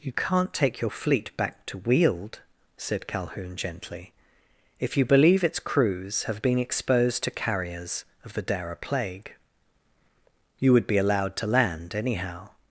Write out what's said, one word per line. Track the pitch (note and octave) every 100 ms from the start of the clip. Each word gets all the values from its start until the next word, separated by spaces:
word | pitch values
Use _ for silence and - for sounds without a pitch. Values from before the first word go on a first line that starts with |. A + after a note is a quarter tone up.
"You | C#3
can't | - - F#3 F3+
take | - C3+ -
your | A2+
fleet | - - C3+ - -
back | G2+ - -
to | F#2+
Weald," | A2+ C3+ D#3+ F2 G#2 - _ _ _
said | _ - G2+ -
Calhoun | G2+ F2 - F2+
gently, | F2+ F#2 E2 - F2 F2+ _ _ _ _ _ _ _
"if | B2+ C#3
you |
believe | B2 C#3 D#3+ F#3+
its | E3+ -
crews | - C#3+ A2+ F2+ F#2+ -
have | - G#2
been | B2+ B2
exposed | B2 - - B2 B2 -
to | -
carriers | - - G2 F2+ F2 F2 - - _
of | G#2+
the | G#2+
Dara | F#2+ F#2 F2
plague. | E2+ - C#3 G2+ F#2 - - _ _ _ _ _ _ _ _ _ _ _ _
You | C3+
would | B2 G2+
be | G2+
allowed | G2+ G2+ G2 -
to | G#2+
land, | B2 A2 D#2+ E2+
anyhow." | G#2+ A#2+ F#2+ F2+ F2 G2+ _ _